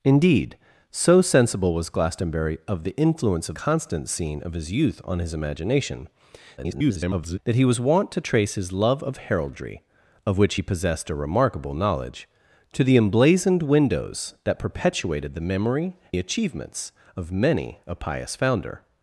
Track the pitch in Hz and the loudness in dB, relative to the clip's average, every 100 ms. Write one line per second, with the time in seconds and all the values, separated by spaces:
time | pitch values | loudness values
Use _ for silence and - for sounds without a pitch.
0 | 135 139 180 123 62 - _ _ _ - | 6 6 6 4 2 -10 _ _ _ 0
1 | - 185 180 139 117 101 90 82 82 98 | 6 6 6 4 4 2 0 0 -2 0
2 | 82 - 87 80 78 80 - 92 87 - | 0 0 -2 0 -2 -4 -6 -6 -4 0
3 | 160 160 117 85 - 78 - 160 - 82 | 2 2 0 0 -4 -6 -2 -2 -2 -6
4 | 65 - 80 73 87 82 78 110 147 82 | -6 -6 -4 -6 -6 -6 -4 0 0 -2
5 | - 90 85 80 76 73 87 143 - 62 | -6 -4 -4 -4 -6 -4 -2 -2 -2 -10
6 | - _ _ - - - 69 73 147 92 | -14 _ _ -20 -20 -10 -8 0 0 0
7 | 90 95 82 87 - 117 127 120 123 175 | -2 -4 -4 -6 -2 2 2 2 2 0
8 | - - - 120 101 - 90 95 110 139 | 0 -6 0 0 0 -4 -6 0 0 0
9 | 131 - - 95 71 64 62 50 _ _ | -4 -10 -4 -2 -2 -8 -14 -14 _ _
10 | _ _ - 95 101 - - 90 87 80 | _ _ -2 2 2 2 -4 -2 0 -2
11 | - 73 73 101 131 - 69 71 104 73 | -4 -6 -2 0 0 -2 -6 -2 0 -2
12 | 62 - - _ _ _ _ - 131 127 | -6 -12 -20 _ _ _ _ 0 4 6
13 | 107 110 139 180 190 180 151 147 139 76 | 6 6 6 6 4 2 4 4 4 0
14 | 58 - - _ - - 98 - 180 - | -4 -10 -12 _ -4 -2 -4 -2 -2 0
15 | 92 76 71 76 85 95 110 135 180 180 | -4 -4 -4 -6 -2 0 0 -2 -4 -8
16 | _ 90 90 - 208 80 - - - _ | _ -6 -4 -4 -4 -4 -10 -12 -14 _
17 | - - 82 92 135 117 60 - - 87 | -14 -10 -6 0 2 2 -4 -12 -12 -8
18 | 90 67 62 - 131 117 65 - _ _ | -6 -6 -8 -2 0 0 -4 -14 _ _